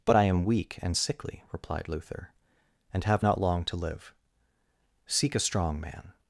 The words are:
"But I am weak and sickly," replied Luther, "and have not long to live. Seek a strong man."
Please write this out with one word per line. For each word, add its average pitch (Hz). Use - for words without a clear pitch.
"But 110
I 104
am 92
weak 104
and 87
sickly," -
replied 82
Luther, -
"and 92
have 107
not 104
long 87
to -
live. 85
Seek -
a 107
strong 82
man." 76